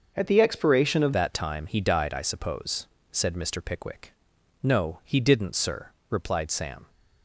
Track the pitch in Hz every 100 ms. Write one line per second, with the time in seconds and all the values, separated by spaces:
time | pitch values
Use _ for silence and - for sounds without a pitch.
0 | _ - 175 202 220 - 160 131 147 160
1 | 147 135 87 - 78 76 78 110 95 85
2 | 73 65 71 - - 69 - - - _
3 | _ - 92 87 82 90 - 87 - -
4 | - _ _ _ _ _ 135 120 80 85
5 | _ 139 123 131 95 - - 65 - _
6 | _ 104 - 85 80 - 73 - - _
7 | _ _